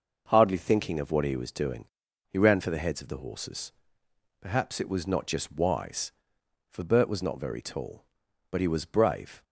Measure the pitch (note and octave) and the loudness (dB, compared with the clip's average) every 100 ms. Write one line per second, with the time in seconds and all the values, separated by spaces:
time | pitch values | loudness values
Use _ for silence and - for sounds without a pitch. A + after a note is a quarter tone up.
0 | _ _ - A2 G#2+ F#2 - G#2+ - D#2+ | _ _ 4 6 6 4 2 0 2 -4
1 | C#2+ D#2 C#2+ C2 B1 - C#2+ A#1 - _ | 0 0 0 -2 -6 -4 -4 -4 -14 _
2 | _ _ _ F#2+ G#2+ G2 F2+ D#2+ E2 D2 | _ _ _ 4 6 6 0 -2 -2 -4
3 | B1 C#2+ A#1 G#1+ - - - _ _ _ | -8 -10 -10 -10 -10 -10 -12 _ _ _
4 | _ _ _ _ F#2+ B2 - - - F#2 | _ _ _ _ -4 -2 -2 -6 -2 -2
5 | F2+ F#2 - D2+ - D2 F2 E2+ G1+ - | 0 -2 -2 -4 -4 0 0 0 -4 -8
6 | - _ _ _ _ _ _ - E2+ A#2 | -8 _ _ _ _ _ _ -12 2 2
7 | A#2 G2 F#2 B1+ C2+ A#1 - D2+ A1+ - | 4 0 -4 -4 -6 -6 -6 -8 -8 -12
8 | _ _ _ _ _ F2+ F2+ D#2+ - G#2+ | _ _ _ _ _ -2 0 0 0 4
9 | G#2+ G#1 - - _ | 4 2 -10 -20 _